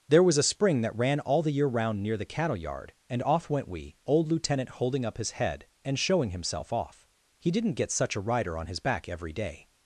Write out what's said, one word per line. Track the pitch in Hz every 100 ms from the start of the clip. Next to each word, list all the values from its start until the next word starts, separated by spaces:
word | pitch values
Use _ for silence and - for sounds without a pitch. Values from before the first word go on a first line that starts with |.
| -
There | 156
was | 185 147
a |
spring | 131 - 208 135
that | 110
ran | 107 123 147
all | - 147
the | 156
year | 139 143
round | 117 113 104
near | 104 110
the |
cattle | 98 - 165 104
yard; | 78 69 - _ _
and | 123
off | 123 160 -
went | 147 -
we, | 85 71 -
old | - 151 156
Lieutenant | 165 - 139 127
holding | - 127 135
up | 117 -
his | 107
head | - 110 71 - _
and | 135 135
showing | - 185 117
himself | 90 82 85 76
off. | 117 73 - _ _ _ _
He | 165
didn't | 185 226
get | 120 107
such | - 131
a | 107
rider | 98 120 95 80
on | 82
his | 90
back | 135 117 -
every | 85 85
day. | 78 98 76 - _